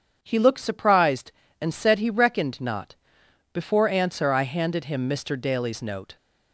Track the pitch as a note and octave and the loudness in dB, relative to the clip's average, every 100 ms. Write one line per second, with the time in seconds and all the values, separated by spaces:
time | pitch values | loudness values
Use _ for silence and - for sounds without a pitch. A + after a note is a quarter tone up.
0 | _ _ - A3 A#3+ C4 - G#3+ G#3+ F#3+ | _ _ -4 4 4 2 -8 0 4 6
1 | E3 C3 - _ _ _ E3 - A3 G#3 | 4 0 -8 _ _ _ -6 0 2 2
2 | A3+ G#3 A#3+ A3+ D3 - B2 G#2 - - | 0 2 2 2 -4 -4 -6 -6 -8 -20
3 | _ _ _ _ _ F3 - G#3 G#3+ F#3+ | _ _ _ _ _ -10 0 2 2 2
4 | F3+ - C#3+ C3 C3+ E3 E3 E3+ D3 C#3 | -2 0 0 0 0 -2 -2 -4 -6 -4
5 | B2+ C#3 - C#3 C3+ B2+ A#2+ A2+ A2+ G2 | -2 -4 -6 -6 -2 -2 -4 -6 -8 -8
6 | F#2+ - _ _ _ | -12 -20 _ _ _